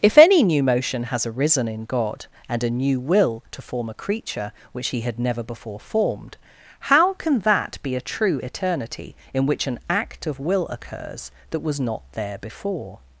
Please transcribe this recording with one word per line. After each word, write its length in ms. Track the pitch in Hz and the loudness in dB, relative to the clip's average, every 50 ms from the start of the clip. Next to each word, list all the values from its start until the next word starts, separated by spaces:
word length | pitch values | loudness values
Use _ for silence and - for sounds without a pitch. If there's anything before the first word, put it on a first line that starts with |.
If 160 | - 214 - | 4 8 10
any 240 | 294 311 370 403 349 | 10 10 10 10 6
new 220 | 233 180 156 143 135 | 6 6 4 4 4
motion 400 | 127 123 123 127 - - 120 120 | 4 2 2 0 -2 -4 -4 -4
has 240 | 117 131 117 - | -4 -4 -4 -4
arisen 400 | 117 110 123 139 156 - 135 120 | -4 -2 0 2 2 2 2 0
in 180 | 113 110 110 110 | -2 -4 -6 -6
God, 400 | - 131 123 113 107 - - - - - - - - | -4 -2 -2 0 -2 -4 -8 -14 -20 -20 -20 -8 -6
and 140 | 120 117 123 | -4 -2 0
a 80 | 117 | 0
new 280 | 120 123 131 139 135 127 | 0 2 2 2 0 0
will 440 | 127 139 175 208 180 123 113 113 _ - | 0 2 4 4 4 4 0 -4 _ -14
to 100 | - - | -16 -16
form 260 | - - - 123 113 | -10 -6 -6 -4 -4
a 60 | 113 110 | -6 -8
creature, 580 | - - - 208 220 _ - - 120 104 104 - - - - | -8 -4 -4 -4 -4 _ -8 -6 -6 -6 -6 -8 -14 -20 -12
which 160 | - 120 123 | -10 -8 -6
he 140 | - - 120 | -4 -4 -2
had 180 | 110 123 110 117 | -2 -2 -2 0
never 240 | 120 123 117 120 113 | -2 -2 -2 -2 -4
before 360 | - 117 - - 113 101 101 | -8 -10 -10 -8 -10 -10 -10
formed, 580 | - - - 220 214 147 107 - - - - - - - - - - - - _ - | -12 -2 0 2 2 2 0 -4 -10 -16 -18 -20 -20 -20 -20 -20 -20 -20 -20 _ 0
how 280 | - 277 302 349 381 381 | 4 4 4 4 2 0
can 280 | - - 330 285 220 | -2 0 2 2 2
that 360 | 175 214 202 147 107 - - - - | 4 2 2 2 0 -6 -12 -8 -4
be 120 | 135 127 | -2 -2
a 60 | 127 | -2
true 380 | - - - - 220 196 160 127 | -4 -6 -4 0 0 0 0 0
eternity 760 | - 123 - - 190 185 180 147 113 117 - - 85 - - - - - | -4 -8 -8 -4 -2 -2 -2 -2 -4 -8 -10 -12 -12 -14 -16 -18 -20 -4
in 140 | - 135 135 | -2 0 2
which 220 | 139 147 - - | 2 0 0 -2
an 120 | 135 123 - - - | -4 -4 -6 -4 -4
act 340 | 180 202 214 - - - - | -4 -4 -4 -6 -14 -8 -6
of 140 | 160 139 135 | -6 -6 -4
will 260 | 139 160 196 190 165 - | -2 -2 0 0 0 -4
occurs 640 | - - - - - - - - - - - - - - - - | -6 -10 -10 -12 -10 -10 -10 -10 -12 -12 -14 -16 -18 -20 -10 -6
that 80 | - 160 | -6 -4
was 200 | 123 151 147 143 | -2 -2 -2 -2
not 220 | 131 117 110 104 - - - | -2 -2 -4 -6 -8 -10 -8
there 260 | 113 104 101 101 104 | -6 -6 -6 -6 -10
before? 580 | - 110 - - - 202 196 147 110 95 92 - - - _ _ | -10 -12 -14 -8 -6 -6 -6 -6 -8 -10 -14 -16 -20 -20 _ _